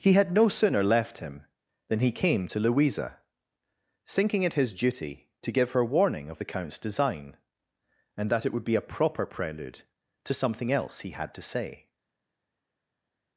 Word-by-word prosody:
He 195 - +6
had 195 -1 +5
no 220 +4 +6
sooner 200 - +4
left 115 +3 +2
him 70 +1 -12 0.4
than 110 - -1
he 125 0 +3
came 115 - +1
to 105 - -4
Louisa, 120 - +1 0.9
thinking 200 -1 +2
it 175 - +1
his 135 -8 +1
duty 90 - -3
to - - -4
give 125 -1 +1
her 125 -1 +3
warning 125 - +1
of 80 - -12
the - - -6
count's 90 -6 -7
design, 105 - -1 0.8
and 105 0 -3
that 115 0 0
it - - 0
would 120 - -5
be 115 - 0
a - - -1
proper - - -1
prelude 75 -5 -8 0.4
to 135 - 0
something 125 -2 0
else 140 +1 -1
he - - -8
had - - -8
to - - -9
say. - - -2
120 Hz, 170 wpm, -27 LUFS, 100-145 Hz, 0.9 s, He